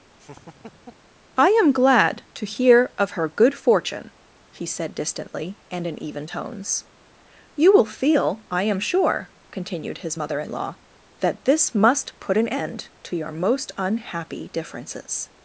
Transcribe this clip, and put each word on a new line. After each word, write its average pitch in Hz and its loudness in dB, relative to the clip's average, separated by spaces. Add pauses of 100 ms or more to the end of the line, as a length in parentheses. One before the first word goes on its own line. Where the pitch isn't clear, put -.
(1300)
'I 381 6
am 302 6
glad 254 4 (120)
to - -6
hear 247 4
of 196 0
her 165 -2
good 254 4
fortune,' - 0 (400)
he - -8
said 165 -6
distantly 156 -8 (120)
and 175 -6
in 156 -8
even 147 -8
tones. - -8 (680)
'You 330 6
will 349 6
feel, 220 0
I 185 -2
am 202 0
sure,' - 0 (180)
continued 170 -8
his 165 -8
mother 151 -6
in 151 -8
law, - -8 (420)
'that - -2
this 302 2
must 226 2
put - -2
an 226 0
end - -6 (160)
to - -6
your 156 -6
most 180 -2
unhappy 185 -6
differences. - -8 (160)